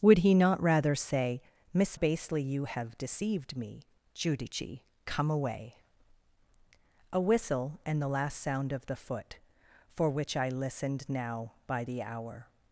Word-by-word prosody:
Would 215 -1 +11
he 195 +2 +7
not 185 0 +7
rather 155 -3 +5
say, 130 -2 0 0.3
"Miss 195 +1 +4
Basely 160 -1 0
you 140 +1 -2
have 120 -3 -6
deceived 155 +2 -2
me! 120 +3 -9 0.3
Giudice, 155 -5 -3 0.2
come 150 +1 0
away!" 120 -5 -3 1.4
A 185 - +3
whistle 185 - +1
and 155 -1 0
the 140 - -1
last 140 +1 -1
sound 135 -1 -1
of 135 -1 -6
the 135 - -3
foot, - - -9 0.6
for 160 -2 +3
which 145 0 -2
I 130 0 +1
listened 135 +1 -3
now 115 -4 -5
by 125 -3 -3
the 125 0 -5
hour. 115 +1 -9
140 Hz, 145 wpm, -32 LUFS, 125-155 Hz, 1.4 s, Would